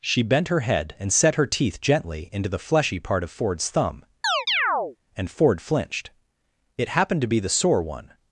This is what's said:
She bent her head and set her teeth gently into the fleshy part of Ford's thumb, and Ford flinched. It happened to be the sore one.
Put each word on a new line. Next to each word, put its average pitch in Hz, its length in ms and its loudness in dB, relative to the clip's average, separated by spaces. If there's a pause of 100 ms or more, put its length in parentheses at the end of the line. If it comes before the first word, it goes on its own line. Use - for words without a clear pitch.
She - 200 0
bent 131 240 2
her 170 140 0
head 92 360 -2
and 98 160 -2
set 160 220 4
her 151 100 2
teeth - 340 -2
gently 82 520 -2
into 101 180 -2
the 90 80 -2
fleshy 143 420 0
part 92 240 -2
of 85 60 -8
Ford's 92 400 -2
thumb, - 340 -2 (1120)
and 95 120 -4
Ford 101 320 4
flinched. - 520 -4 (640)
It 120 140 -2
happened 180 320 0
to 113 120 2
be 113 60 4
the 95 100 -4
sore 143 320 4
one. 73 320 -8 (180)